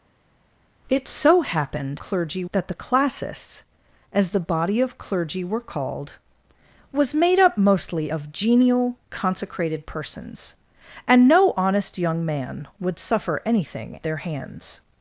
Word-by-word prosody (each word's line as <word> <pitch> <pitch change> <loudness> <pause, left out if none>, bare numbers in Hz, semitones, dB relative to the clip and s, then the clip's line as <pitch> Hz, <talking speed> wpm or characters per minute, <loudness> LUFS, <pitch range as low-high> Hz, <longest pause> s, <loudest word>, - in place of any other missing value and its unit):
It 265 0 +1
so 335 +4 +6
happened, 145 - -4
clergy, 180 0 -4
that 195 -2 -1
the 185 - -5
Classis, 260 +7 -2 0.5
as 200 -3 +2
the 200 - 0
body 170 +7 0
of 255 -1 -1
clergy 180 -1 -4
were 220 +6 -3
called, 235 - -7 0.8
was 290 0 +2
made 345 +4 +4
up 365 - +6
mostly 180 -6 +2
of 150 -1 -6
genial, 245 +6 +3
consecrated 180 -5 -3
persons, - - -7 0.5
and 250 0 +9
no 365 +6 +7
honest 190 +1 0
young 165 -1 -1
man 145 -2 -5
would 185 -2 -4
suffer 225 -3 -1
anything 220 - -2
their 155 -1 -3
hands. 155 -7 -7
190 Hz, 130 wpm, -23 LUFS, 165-245 Hz, 0.8 s, and